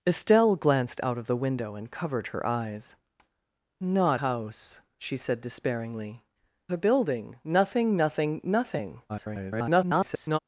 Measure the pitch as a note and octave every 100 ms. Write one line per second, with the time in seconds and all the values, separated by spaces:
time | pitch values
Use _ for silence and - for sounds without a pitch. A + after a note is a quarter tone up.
0 | - F3 - A3 A3+ F#3 D3+ C#3 B2 -
1 | B2+ A#2+ A2+ B2 C3+ B2+ A2 G#2 A2 -
2 | E3 B2+ G#2 F#2 - A#2+ A2 G#2+ - -
3 | _ _ _ _ _ _ _ _ F#3 F#3+
4 | F3 B2+ C3+ B2 A2 - - - _ _
5 | - C3 - A#2 A#2+ - C3+ A#2+ A2+ A2+
6 | G#2 A#2 _ _ _ _ - F3 G3+ C4+
7 | F3+ A#2+ A2 A2 D#3 F3 G3 A#3+ A#3 F#3+
8 | D#3 - D3+ D#3 F3+ G#3 B3 D3 G2 A#2
9 | _ G#2+ G#2+ G#2 F#2+ A2 C#3 F3 F3+ D#3+
10 | F#3+ - - D#3